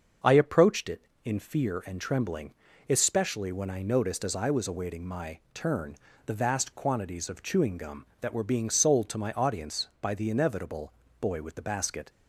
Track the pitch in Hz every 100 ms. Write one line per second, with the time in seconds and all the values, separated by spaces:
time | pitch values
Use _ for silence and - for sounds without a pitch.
0 | _ _ 127 139 147 - 190 - - 82
1 | _ _ 123 104 - 156 120 90 - 92
2 | - 135 104 80 73 _ _ - - 135
3 | - 190 185 107 95 92 98 92 98 127
4 | 95 - 98 92 117 143 101 85 90 82
5 | 90 90 80 80 _ - 165 127 73 71
6 | - - - 107 123 131 - - 139 123
7 | 92 87 87 90 - 190 127 87 78 73
8 | - _ 120 113 104 123 113 - 156 135
9 | 107 113 104 - 135 101 78 - - _
10 | 101 104 110 113 156 98 85 80 76 _
11 | _ _ 104 85 78 - 82 101 - -
12 | - _